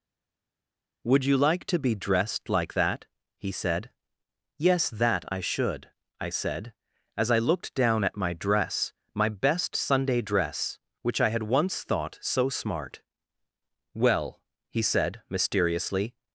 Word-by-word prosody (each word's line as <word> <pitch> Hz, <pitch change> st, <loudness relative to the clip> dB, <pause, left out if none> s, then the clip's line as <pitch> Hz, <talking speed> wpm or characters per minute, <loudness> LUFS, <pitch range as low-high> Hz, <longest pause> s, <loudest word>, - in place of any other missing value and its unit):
'"Would 130 Hz, +2 st, +4 dB
you 140 Hz, 0 st, +4 dB
like 155 Hz, +6 st, +3 dB
to 175 Hz, -3 st, 0 dB
be 125 Hz, -5 st, +1 dB
dressed 95 Hz, +1 st, 0 dB
like -, -, 0 dB
that?" -, -, +1 dB, 0.3 s
he 100 Hz, -, -5 dB
said. 85 Hz, -3 st, -2 dB, 0.7 s
'"Yes, 180 Hz, +1 st, +4 dB
that 115 Hz, +1 st, +1 dB
I 95 Hz, -1 st, -3 dB
should," -, -, -2 dB, 0.3 s
I -, -, -3 dB
said, 110 Hz, +2 st, -4 dB, 0.4 s
as 110 Hz, +2 st, +1 dB
I 115 Hz, -, +6 dB
looked 160 Hz, +11 st, 0 dB
down 115 Hz, -5 st, +3 dB
at 95 Hz, -, -1 dB
my 90 Hz, -3 st, -1 dB
dress 100 Hz, +3 st, 0 dB, 0.2 s
my 105 Hz, +1 st, +2 dB
best 140 Hz, -, 0 dB
Sunday 135 Hz, -3 st, +2 dB
dress, 100 Hz, -9 st, -1 dB, 0.2 s
which -, -, 0 dB
I 110 Hz, -, +4 dB
had 115 Hz, -1 st, -1 dB
once 140 Hz, -, +1 dB
thought -, -, -3 dB
so 130 Hz, +1 st, +1 dB
smart. 80 Hz, -, -4 dB, 0.9 s
'"Well," -, -, +1 dB, 0.3 s
he 115 Hz, -, -2 dB
said 110 Hz, 0 st, +1 dB
mysteriously 95 Hz, +3 st, 0 dB
110 Hz, 140 wpm, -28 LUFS, 95-130 Hz, 0.9 s, I